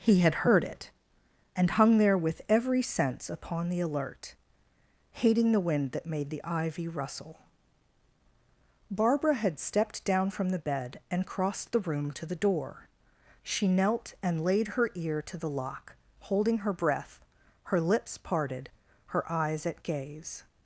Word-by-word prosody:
He 205 Hz, -5 st, +7 dB
had 165 Hz, -2 st, +4 dB
heard -, -, +6 dB
it, -, -, -9 dB, 0.7 s
and 180 Hz, -1 st, +4 dB
hung 220 Hz, +3 st, +7 dB
there 200 Hz, -2 st, +6 dB
with 160 Hz, -2 st, -2 dB
every 255 Hz, +4 st, +4 dB
sense 135 Hz, -, -2 dB
upon 170 Hz, +1 st, -5 dB
the 175 Hz, 0 st, -1 dB
alert, 150 Hz, -5 st, -5 dB, 0.8 s
hating 230 Hz, 0 st, +4 dB
the 215 Hz, -, +5 dB
wind 150 Hz, -7 st, 0 dB
that 165 Hz, -, -6 dB
made 150 Hz, -2 st, -4 dB
the 155 Hz, -, -7 dB
ivy 165 Hz, 0 st, -3 dB
rustle. 155 Hz, 0 st, -8 dB, 1.5 s
Barbara 260 Hz, +9 st, +3 dB
had 195 Hz, -, -1 dB
stepped 215 Hz, +1 st, -1 dB
down 190 Hz, 0 st, +2 dB
from 195 Hz, -1 st, -2 dB
the 185 Hz, -4 st, -3 dB
bed 135 Hz, -4 st, -4 dB
and 180 Hz, +1 st, -1 dB
crossed 190 Hz, +1 st, -3 dB
the 230 Hz, -4 st, +1 dB
room 145 Hz, -3 st, -2 dB
to 155 Hz, -, -8 dB
the 180 Hz, -, -5 dB
door. 200 Hz, +2 st, -1 dB, 0.5 s
She 205 Hz, -, 0 dB
knelt 190 Hz, +5 st, +2 dB
and 170 Hz, -3 st, 0 dB
laid 200 Hz, +5 st, +2 dB
her 235 Hz, +2 st, +1 dB
ear 160 Hz, -3 st, -3 dB
to 175 Hz, +4 st, -10 dB
the 165 Hz, -1 st, -4 dB
lock, 135 Hz, -2 st, -7 dB, 0.2 s
holding 215 Hz, +3 st, +1 dB
her 205 Hz, -1 st, -1 dB
breath, 165 Hz, -5 st, -2 dB, 0.5 s
her 185 Hz, -, +2 dB
lips 185 Hz, +8 st, 0 dB
parted, 135 Hz, -7 st, -4 dB, 0.4 s
her -, -, -2 dB
eyes 155 Hz, 0 st, -1 dB
at 170 Hz, -, -6 dB
gaze. 150 Hz, 0 st, -7 dB
175 Hz, 155 wpm, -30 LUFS, 155-205 Hz, 1.5 s, He